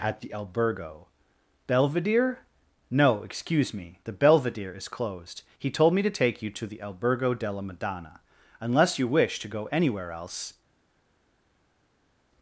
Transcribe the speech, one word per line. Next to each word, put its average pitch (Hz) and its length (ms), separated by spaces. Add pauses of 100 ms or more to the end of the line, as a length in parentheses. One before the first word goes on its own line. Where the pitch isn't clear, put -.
"At 110 180
the 117 120
Albergo 95 760 (580)
Belvedere?" 170 720 (520)
"No, 123 320
excuse 135 520
me, 90 320
the 107 80
Belvedere 120 640
is 95 120
closed; 95 540 (160)
he 139 120
told 165 240
me 196 80
to 202 80
take 123 320
you 107 80
to 107 160
the 101 160
Albergo 120 520
della 104 280
Madonna, 90 580 (400)
unless 131 380
you 127 100
wish 131 320
to - 80
go 107 220
anywhere 107 420
else." - 440 (1900)